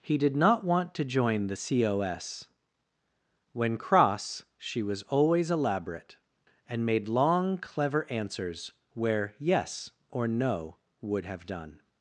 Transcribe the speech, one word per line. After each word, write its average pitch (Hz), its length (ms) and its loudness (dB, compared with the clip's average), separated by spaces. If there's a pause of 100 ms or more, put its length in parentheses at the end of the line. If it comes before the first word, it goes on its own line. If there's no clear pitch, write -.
He 151 160 0
did 139 180 2
not 202 280 4
want 175 320 0
to 151 100 -2
join 117 420 2
the 98 80 -2
C. 117 320 2
O. 101 140 2
S. - 480 -6 (1040)
When 113 260 0
cross 113 680 2 (140)
she - 240 -6
was 101 220 -4
always 160 460 2
elaborate, 98 640 -2 (520)
and 117 180 -2
made 110 220 2
long, 175 500 2
clever 147 520 -2
answers 98 600 -6 (220)
where 110 440 0
"Yes" 156 520 -2 (200)
or 120 180 -2
"No" 113 480 -2 (260)
would 101 240 -2
have 87 220 -10
done. 82 340 -10 (200)